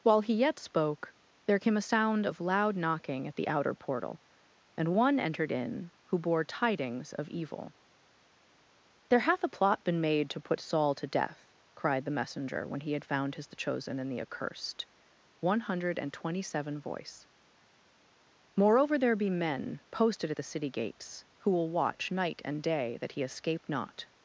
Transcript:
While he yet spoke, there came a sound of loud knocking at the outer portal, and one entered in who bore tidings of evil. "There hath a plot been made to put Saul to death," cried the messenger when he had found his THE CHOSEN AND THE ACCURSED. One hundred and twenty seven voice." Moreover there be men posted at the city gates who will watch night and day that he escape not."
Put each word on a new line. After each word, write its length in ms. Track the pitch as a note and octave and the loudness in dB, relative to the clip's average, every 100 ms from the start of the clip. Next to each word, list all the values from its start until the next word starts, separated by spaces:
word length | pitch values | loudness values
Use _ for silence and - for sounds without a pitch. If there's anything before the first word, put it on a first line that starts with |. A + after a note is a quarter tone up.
While 180 | A3+ G#3+ | 6 6
he 120 | G#3+ | 4
yet 240 | A3 C#4 - | 4 2 2
spoke, 560 | - E3 D#3 D3+ - - _ _ | -2 2 2 0 -10 -16 _ _
there 140 | - G3 | 2 4
came 180 | A#3 G#3 | 4 2
a 40 | |
sound 440 | - A3+ A3 G#3+ | 2 2 4 2
of 160 | G3+ D#3+ | 0 -2
loud 340 | E3+ F#3+ G#3 | 0 2 2
knocking 520 | F#3+ E3 D#3+ - C3+ C#3+ | 2 0 0 -2 -4 -4
at 80 | |
the 120 | - - | -2 0
outer 280 | D3 C3 | 2 0
portal, 440 | A#2+ - B2+ - - _ _ _ _ _ | -2 -4 -4 -4 -8 _ _ _ _ _
and 200 | - D#3+ | -2 2
one 240 | F#3 C4 C#4 | 4 4 4
entered 320 | D#3+ D#3+ D3+ | 0 -2 -2
in 400 | B2+ A#2 B2 F3 _ | -2 -2 -6 -10 _
who 120 | _ F3+ | _ -2
bore 260 | E3+ E3 | 0 0
tidings 720 | D#3+ - A#3 G#3 B2+ B2 D3+ | 0 -2 0 0 -4 -6 -8
of 160 | - D3+ | -8 -6
evil. 440 | E3+ D#3 - - _ _ _ _ _ _ _ _ _ _ _ _ _ _ | -6 -6 -8 -12 _ _ _ _ _ _ _ _ _ _ _ _ _ _
"There 100 | B3 | 4
hath 240 | C4+ F#4 | 6 2
a 60 | - | 0
plot 340 | - G3 G#3 | 2 2 2
been 180 | - E3+ | 0 0
made 280 | D#3 D3+ D3+ | 2 2 0
to 80 | D#3 | -6
put 200 | - D#3+ | -2 -4
Saul 360 | - D#3+ D3 | 0 2 2
to 100 | C#3 C#3+ | 0 -2
death," 460 | C3 - - - _ _ | 0 -2 -6 -20 _ _
cried 300 | - D#3 C3+ | -4 0 0
the 60 | D3 | 0
messenger 560 | D3 B2+ - C3 - - | -2 -2 -4 -4 -4 -6
when 140 | C#3+ | -6
he 120 | D3+ | -4
had 120 | D3 | -6
found 300 | - C#3 C#3 | -2 -2 -2
his 120 | C#3 D3 | -6 -12
THE 80 | |
CHOSEN 440 | - - C3 C3 C3 | -6 -4 -4 -4 -6
AND 120 | C3 | -4
THE 80 | B2 | -6
ACCURSED. 680 | - - - - - - - _ _ _ _ _ | -8 -6 -8 -6 -12 -10 -14 _ _ _ _ _
One 220 | F3 A3 | 0 0
hundred 380 | A3 F3+ F3 E3+ | -2 -2 -2 -2
and 120 | C#3+ | -6
twenty 300 | - E3 F3+ | -6 -4 -4
seven 380 | G3 D3+ D3 D3 | -4 -4 -4 -8
voice." 480 | - - - - - _ _ _ _ _ _ _ _ _ _ _ _ | -8 -10 -10 -18 -20 _ _ _ _ _ _ _ _ _ _ _ _
Moreover 420 | - G3+ A#3 C#4+ D4 | 4 6 6 6 4
there 180 | B3 | 2
be 140 | G#3+ G3+ | 2 2
men 520 | F3 E3 C3+ - - _ | 0 0 -2 -4 -10 _
posted 400 | - A3+ G#3 D#3+ | 2 2 2 -4
at 80 | D3+ | -4
the 60 | |
city 280 | - D3+ D3 | -6 -6 -4
gates 540 | A2+ A2 - - - - _ | -4 -6 -8 -16 -18 -20 _
who 120 | G#3 | 2
will 200 | F3 E3 | 2 2
watch 400 | E3+ C#3 - - | 0 0 -2 -4
night 320 | F#3 F3 - | -2 -2 -2
and 180 | - D3 | -6 -2
day 360 | D#3+ D#3 A#2+ A#2 | 0 0 0 -4
that 120 | - | -6
he 100 | - | -4
escape 460 | C3 - - D#3+ - | -6 -4 -4 -4 -2
not." 380 | C#3 G2 - - _ | -2 -4 -10 -18 _